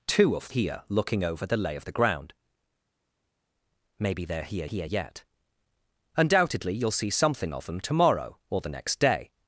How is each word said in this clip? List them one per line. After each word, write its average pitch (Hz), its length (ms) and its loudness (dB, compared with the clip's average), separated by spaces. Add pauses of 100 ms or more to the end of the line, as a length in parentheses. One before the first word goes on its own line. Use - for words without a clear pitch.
Two 170 280 4
of - 140 -8
here 98 400 -2
looking 101 360 0
over 85 220 -4
the 110 120 0
lay 82 180 -2
of 69 100 -12
the - 60 -10
ground; 90 420 -2 (1600)
maybe 92 280 -2
they're 80 180 -4
here 87 220 -6
here 82 200 -6
yet. 85 400 -6 (920)
Undoubtedly 160 580 2
you'll 113 240 -2
see 104 120 -2
something 131 420 0
of 65 120 -8
them 87 160 -6
tomorrow 139 560 2 (140)
or 95 100 0
the 80 80 -8
next - 300 -6
day." 104 320 2 (160)